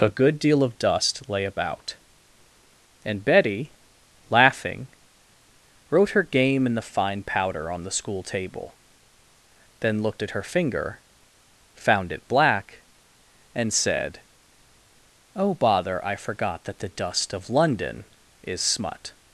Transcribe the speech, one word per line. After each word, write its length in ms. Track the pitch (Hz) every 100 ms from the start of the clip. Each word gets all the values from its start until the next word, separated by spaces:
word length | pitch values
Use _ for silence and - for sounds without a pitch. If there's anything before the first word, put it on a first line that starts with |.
A 60 | 104
good 300 | - 135 156
deal 240 | 151 143
of 160 | 131 -
dust 500 | 104 87 - - -
lay 160 | 98
about, 480 | 98 90 85 - - - _ _ _ _ _ _ _ _ _ _
and 180 | - 104
Betty, 460 | 110 185 117 101 147 _ _ _ _ _ -
laughing, 560 | 113 127 - 90 92 131 _ _ _ _ _ _ _ _ _ _
wrote 180 | 160 202
her 140 | 214
game 420 | 180 131 131 135
in 80 | 123
the 80 | 113
fine 400 | - - 98 101
powder 480 | - 101 95 87 80
on 140 | 87
the 80 | 90
school 320 | - - 95
table, 500 | - 98 92 - - _ _ _ _ _ _ _ _ _ _ _
then 200 | 113 107
looked 220 | 107 -
at 80 | 104
her 100 | 104
finger, 600 | - 175 160 85 - - _ _ _ _ _ _ _
found 380 | - - 104 90
it 160 | 78 _
black, 500 | 123 151 104 - - _ _ _ _ _ _ _
and 200 | - 113
said, 460 | - - 76 73 - _ _ _ _ _ _ _ _ _ _ _
"Oh, 180 | - 196
bother! 500 | 185 120 95 90 92
I 100 | 98
forgot 480 | 98 - 107 107 85
that 160 | - -
the 100 | 98
dust 440 | - 92 - -
of 160 | 95 95
London 560 | 127 165 104 67 57 - _ _ _
is 200 | - 90
smut." 500 | - - 87 - - - _